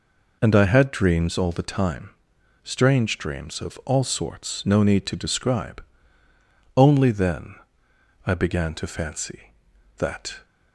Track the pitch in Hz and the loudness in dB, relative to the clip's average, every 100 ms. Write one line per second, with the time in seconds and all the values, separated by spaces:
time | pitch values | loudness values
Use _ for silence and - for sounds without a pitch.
0 | _ _ _ _ 110 104 98 127 135 - | _ _ _ _ 4 4 6 4 2 2
1 | 92 85 85 - 90 85 - - 92 65 | 2 2 0 -2 -4 -4 -8 -4 -4 -4
2 | - _ _ _ _ _ - - 127 139 | -14 _ _ _ _ _ -14 0 2 2
3 | 113 - 78 69 76 - 87 - - 131 | 0 -4 -8 -8 -12 -12 -12 -12 -2 -2
4 | 127 - 73 - - - 95 104 104 98 | 0 -4 -6 -8 -12 -6 2 4 4 2
5 | - 90 - - - 120 - - - _ | 0 -8 -6 -4 -2 -4 -6 -14 -20 _
6 | _ _ _ _ _ _ _ - 139 139 | _ _ _ _ _ _ _ 6 6 6
7 | 135 104 92 73 - - _ _ _ _ | 2 2 -2 -2 -12 -20 _ _ _ _
8 | _ _ - 90 87 87 80 78 92 - | _ _ -6 -2 0 0 -4 -6 -10 -8
9 | 78 76 - - - _ _ _ _ _ | -10 -8 -12 -14 -20 _ _ _ _ _
10 | 76 67 - - _ _ _ | -6 -6 -14 -16 _ _ _